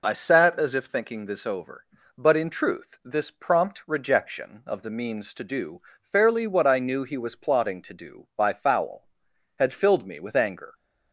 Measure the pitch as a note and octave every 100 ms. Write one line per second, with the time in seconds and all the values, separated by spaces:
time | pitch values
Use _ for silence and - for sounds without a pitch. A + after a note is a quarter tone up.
0 | A2 G#2+ - E3 E3+ E3 D3 C3 - B2+
1 | A2 A2 G2+ G2+ A#2 F#2+ E2+ B1+ _ _
2 | _ - D3 D#3 D#3+ - C#4+ - - -
3 | B2 D3+ D3+ _ - E3+ F#3+ - - D3+
4 | C3 A#2 - - - G#2+ - G#2 A2 A2
5 | A#2+ G#2+ G2+ - G2+ C3+ D#2+ F2 - _
6 | _ G3+ A3 A#3 A3 F#3 C#3 C3 B2+ C3+
7 | C3 C#3 A#2 - - A#2+ A2 F2+ - F2+
8 | D#2 - - - G#2 - C#3+ A#2 D#2+ G1+
9 | _ _ _ _ _ _ C3 - G3 F3+
10 | F#2+ D2+ F#2+ C3 G#2+ F2 - _ _ _
11 | _